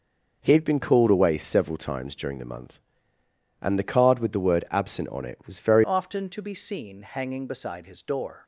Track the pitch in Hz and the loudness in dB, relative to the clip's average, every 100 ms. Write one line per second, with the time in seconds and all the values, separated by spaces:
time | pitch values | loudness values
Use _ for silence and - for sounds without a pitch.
0 | _ _ _ _ - 156 160 147 - 123 | _ _ _ _ 4 4 4 -2 4 4
1 | 117 95 90 78 - 104 82 80 - 67 | 6 6 4 2 2 0 0 -6 -6 -6
2 | 65 - 71 67 60 62 62 - _ _ | -8 -8 -8 -8 -10 -12 -14 -20 _ _
3 | _ _ _ _ _ _ - 98 95 127 | _ _ _ _ _ _ -2 -2 0 4
4 | 127 123 110 101 92 85 - 98 95 - | 4 4 0 0 2 0 0 -4 -2 -6
5 | 82 69 64 - - 92 - 110 104 95 | -6 -8 -10 -14 -16 -6 4 4 4 0
6 | - 101 185 214 196 196 - 190 104 98 | -4 -10 -8 -10 -6 -2 -2 -4 -10 -16
7 | 101 135 131 131 131 127 107 87 87 90 | -12 -8 -6 -6 -6 -6 -6 -8 -14 -16
8 | - 139 98 - | -6 -4 -4 -10